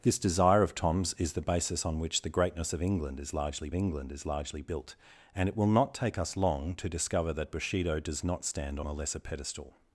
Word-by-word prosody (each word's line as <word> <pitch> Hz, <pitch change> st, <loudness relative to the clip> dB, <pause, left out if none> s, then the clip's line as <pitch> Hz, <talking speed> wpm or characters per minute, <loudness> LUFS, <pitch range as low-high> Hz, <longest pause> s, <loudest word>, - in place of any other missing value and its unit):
This 120 Hz, 0 st, +5 dB
desire 95 Hz, -1 st, +6 dB
of 90 Hz, -, +1 dB
Tom's 90 Hz, +1 st, +1 dB
is 85 Hz, -5 st, 0 dB
the -, -, -2 dB
basis 85 Hz, -2 st, +1 dB
on 80 Hz, -1 st, -1 dB
which 80 Hz, +1 st, +1 dB
the -, -, -4 dB
greatness 85 Hz, -1 st, +1 dB
of -, -, -3 dB
England 80 Hz, -8 st, -1 dB
is 70 Hz, +1 st, -7 dB
largely 75 Hz, 0 st, -3 dB
England 75 Hz, -8 st, -2 dB
is 70 Hz, +2 st, -9 dB
largely 75 Hz, 0 st, -4 dB
built, -, -, -7 dB, 0.4 s
and 95 Hz, +1 st, +1 dB
it 100 Hz, -, -6 dB
will 105 Hz, -1 st, +4 dB
not 110 Hz, +2 st, +5 dB
take -, -, -2 dB
us -, -, -2 dB
long 80 Hz, +6 st, +1 dB
to -, -, -5 dB
discover 80 Hz, -1 st, 0 dB
that -, -, -5 dB
Bushido 90 Hz, -5 st, -1 dB
does 80 Hz, -3 st, -4 dB
not 90 Hz, 0 st, -2 dB
stand 70 Hz, 0 st, -3 dB
on 75 Hz, -, -5 dB
a 75 Hz, -, -5 dB
lesser 75 Hz, 0 st, -3 dB
pedestal. -, -, -8 dB
80 Hz, 225 wpm, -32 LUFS, 75-90 Hz, 0.4 s, desire